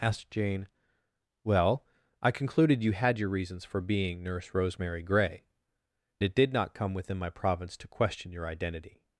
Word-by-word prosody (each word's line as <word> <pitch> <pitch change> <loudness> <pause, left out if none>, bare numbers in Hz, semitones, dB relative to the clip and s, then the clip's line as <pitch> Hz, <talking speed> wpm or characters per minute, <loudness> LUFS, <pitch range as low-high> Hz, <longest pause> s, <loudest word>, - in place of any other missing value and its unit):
asked 115 -1 -1
Jane. 100 -2 -2 0.8
"Well, - - +4 0.4
I 120 - +6
concluded 140 -1 +4
you 110 -1 +3
had 120 +3 +3
your 105 -2 0
reasons 95 -2 -4
for 100 +3 -3
being 90 -2 -1
'Nurse 90 0 -7
Rosemary 90 -2 -1
Gray,' 100 -1 +2 0.8
it 100 -2 +2
did 130 +4 +6
not 120 -7 0
come 100 -3 -3
within 95 0 -5
my 85 -1 -4
province 90 -1 -2
to - - -16
question 90 - -2
your 85 -2 -7
identity." 80 0 -7
95 Hz, 165 wpm, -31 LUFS, 90-105 Hz, 0.8 s, I